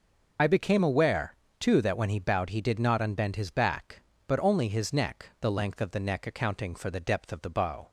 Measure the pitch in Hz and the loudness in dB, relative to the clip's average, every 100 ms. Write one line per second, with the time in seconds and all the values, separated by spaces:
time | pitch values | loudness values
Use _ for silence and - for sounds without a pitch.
0 | _ _ _ - 151 185 - 202 170 131 | _ _ _ 0 2 4 4 4 4 4
1 | 156 92 71 _ _ _ - 190 101 95 | 4 2 -2 _ _ _ 4 4 4 0
2 | 104 104 87 98 90 110 110 110 120 113 | 0 0 0 0 0 -2 -2 0 0 0
3 | 107 101 104 101 98 - 110 73 - - | 0 -2 -2 -2 -4 0 0 0 -12 -20
4 | _ _ - 135 190 202 113 110 104 143 | _ _ -4 0 2 2 0 -2 -2 -2
5 | 113 - - _ 113 101 101 - 98 104 | -2 -6 -20 _ -2 0 -2 -4 -6 -2
6 | 98 92 - - 110 98 98 85 - 90 | -2 -4 -6 -4 -4 -4 -8 -6 -8 -6
7 | 87 101 - 85 90 92 87 71 - | -2 -2 -4 -10 -4 -2 -2 -4 -14